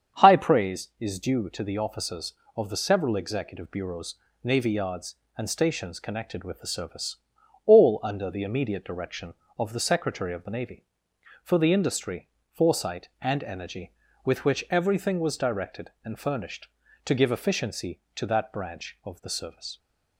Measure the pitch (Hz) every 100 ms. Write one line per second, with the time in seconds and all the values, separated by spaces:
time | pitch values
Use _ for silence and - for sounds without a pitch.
0 | _ - 190 180 - 135 95 92 - _
1 | 110 95 127 131 98 - 101 101 107 -
2 | - 87 - _ _ - 104 101 - 196
3 | 143 104 87 104 - 92 85 98 95 87
4 | 82 - _ _ 120 131 117 104 95 90
5 | - - _ - 107 - 160 156 92 87
6 | - 107 113 - 90 - - - 82 -
7 | - - _ _ _ _ - 220 147 107
8 | 107 101 95 98 101 127 123 98 - 90
9 | 85 - 87 - _ - 107 117 - 175
10 | 139 - 92 87 - 117 120 - _ _
11 | _ _ - - - 175 160 196 156 -
12 | - 87 _ _ _ - 165 160 101 87
13 | - _ 131 143 107 92 87 95 90 _
14 | _ _ - - 143 135 - 175 185 196
15 | 202 185 160 - 127 101 90 - 85 _
16 | 113 107 143 135 85 - - _ _ _
17 | - 127 131 113 - 185 113 - 90 87
18 | _ - 110 110 - 107 90 85 - -
19 | 101 90 92 - 85 - - - _ _
20 | _